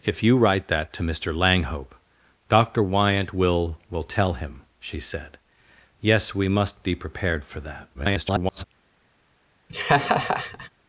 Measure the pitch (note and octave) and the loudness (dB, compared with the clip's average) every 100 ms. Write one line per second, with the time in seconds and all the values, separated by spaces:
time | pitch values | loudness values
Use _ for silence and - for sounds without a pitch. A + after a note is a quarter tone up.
0 | - - A2 B2+ A2 F#2+ - D#2+ D#2 - | -4 2 4 6 4 2 0 -4 -4 -4
1 | E2+ D#2+ E2+ D#2+ F#2 F#2 D2 D2+ C2+ - | -4 -2 -4 2 4 4 0 -6 -10 -20
2 | _ _ _ _ _ G#2+ A#2 A#2+ G2 G2 | _ _ _ _ _ 4 4 0 0 2
3 | G2+ G2 F#2+ F#2 F2+ F2 E2+ D#2+ _ E2+ | 2 2 -2 2 2 2 0 -6 _ -8
4 | D#2 - F#2+ D2 D2 C2+ _ _ - D#2 | -4 0 0 0 -8 -12 _ _ -12 -6
5 | - D2+ D2+ - _ _ _ _ _ _ | -6 -6 -12 -20 _ _ _ _ _ _
6 | G#2 A2 - G2 F#2+ G2+ G2+ - F#2 F2 | 2 2 2 -2 0 2 0 -4 -6 -4
7 | D#2+ - F#2 D#2+ D2 D2+ D2 D2 - - | -6 -4 -2 -2 -6 -14 -14 -16 -18 -4
8 | D2 G2 - G2 F2+ - - _ _ _ | -2 -2 -2 -2 -2 -4 -14 _ _ _
9 | _ _ _ _ _ _ _ - - C#3+ | _ _ _ _ _ _ _ -10 0 0
10 | - - - - - - - _ | 2 -2 0 -6 -6 -16 -20 _